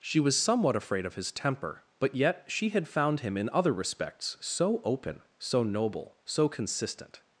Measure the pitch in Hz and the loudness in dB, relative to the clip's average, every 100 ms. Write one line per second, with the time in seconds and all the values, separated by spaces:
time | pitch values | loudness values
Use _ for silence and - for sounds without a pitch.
0 | - 160 143 131 - 247 160 107 - 98 | 2 2 4 4 2 4 4 2 0 -2
1 | 90 101 90 - 143 131 80 76 _ _ | -2 -6 -8 -2 -2 -2 -6 -8 _ _
2 | 131 127 147 185 - - 220 214 156 160 | -2 2 2 0 -6 -4 0 0 -2 0
3 | 147 147 117 98 107 156 180 95 90 - | 2 2 0 -2 0 2 2 0 -4 -4
4 | 76 - - - - - 180 226 107 131 | -8 -6 -10 -10 -8 0 0 2 0 -2
5 | - - _ _ - 127 113 101 110 90 | -4 -8 _ _ 0 2 2 2 0 -2
6 | - _ - - 151 - 104 - 110 - | -10 _ -6 0 2 0 -4 -4 -6 -8
7 | - - _ _ | -16 -20 _ _